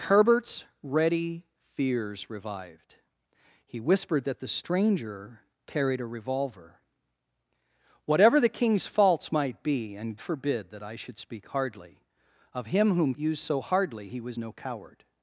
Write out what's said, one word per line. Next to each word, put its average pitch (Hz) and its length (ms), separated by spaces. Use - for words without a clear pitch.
Herbert's 220 600
ready 165 640
fears 117 540
revived; 95 680
he - 160
whispered 143 440
that 135 160
the 131 80
stranger 123 960
carried 135 340
a 120 60
revolver. 117 720
Whatever 202 340
the 240 100
king's 220 380
faults 190 440
might 143 300
be 117 340
and 107 240
Forbid 131 520
that 104 120
I 110 140
should - 200
speak - 300
hardly 107 560
of 123 120
him 190 300
whom 143 200
used 151 260
so 139 200
hardly 127 480
he 120 100
was 117 180
no 113 160
coward. 101 540